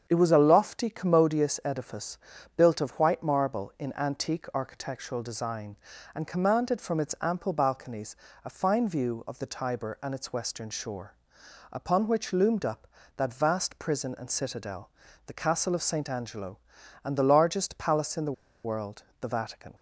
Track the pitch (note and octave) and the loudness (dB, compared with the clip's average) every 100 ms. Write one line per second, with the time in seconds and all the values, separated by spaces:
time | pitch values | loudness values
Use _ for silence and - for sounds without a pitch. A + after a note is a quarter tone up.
0 | _ E3+ F3 D#3+ D3 F3 G#3 - A3+ - | _ 4 6 8 8 8 6 -6 -6 -2
1 | F#3 E3 D#3+ D3+ D3 - D3 C3 - G#2+ | 4 6 6 2 0 0 -4 -6 -8 -10
2 | - - - - - - E3+ D#3+ C#3+ - | -12 -14 -20 -20 -12 4 6 6 -4 2
3 | D#3+ F#3 D#3 C#3 C3+ A2+ G2+ - C#3+ - | 2 2 0 2 0 -2 -8 -8 -8 -4
4 | C#3+ C#3+ - E3 - C3+ C3 - - C3 | -4 -4 -4 -4 -4 -6 -6 -10 -10 -10
5 | - B2 A#2 A2 A#2 A2+ G#2 G#2 - - | -6 -6 -6 -6 -6 -6 -10 -16 -20 -20
6 | - - D#3 F3+ F#3 A3+ A#3+ A#3+ - D#3+ | -12 -8 -6 0 2 2 0 -4 -2 -2
7 | D3+ - D#3+ F3+ G3 D3+ C3+ B2+ - A2+ | -2 -2 -4 -2 -2 2 2 0 -8 -10
8 | G#2+ - - - D#3+ - F#3+ A3 A3+ D#3+ | -10 -16 -20 -16 -16 -2 0 2 0 0
9 | B2 A2+ - B2+ - - C3 B2 A2 - | -2 -2 -8 -10 -10 -6 -4 -4 -6 -6
10 | C#3 C3+ - B2 - - A2 - A#2+ G2 | -8 -8 -6 -6 -6 -8 -10 -8 -8 -8
11 | - _ _ _ - - - C3 - F#3 | -12 _ _ _ -20 -20 -14 -12 0 2
12 | A3 A3+ - F#3 G#3 A3 A#2+ G#2+ _ _ | 2 0 0 2 4 2 -2 -6 _ _
13 | - - C3 - D3+ F#3 - - - C#3+ | -20 -4 -4 2 2 2 -4 -6 -4 -2
14 | C3 B2 B2 - C3+ A#2+ G#2+ F#2 - _ | -4 -8 -6 -4 -4 -6 -8 -10 -12 _
15 | - - - - D#3 E3 - F3 - D#3+ | -20 -20 -16 -4 0 0 0 0 -2 -2
16 | C#3+ B2+ A#2 A2 F#2+ G2+ _ - - - | -4 -6 -6 -8 -10 -12 _ -20 -20 -12
17 | - C#3 C3+ D3 E3+ G3 - - - D3+ | -4 2 6 6 6 0 -6 -4 0 0
18 | D3 - D3+ B2+ _ _ A2+ A2 G#2 G#2 | 0 -4 -4 -6 _ _ -6 -4 -6 -10
19 | _ _ A#2+ A2+ A2 - - - | _ _ -4 -4 -6 -12 -20 -20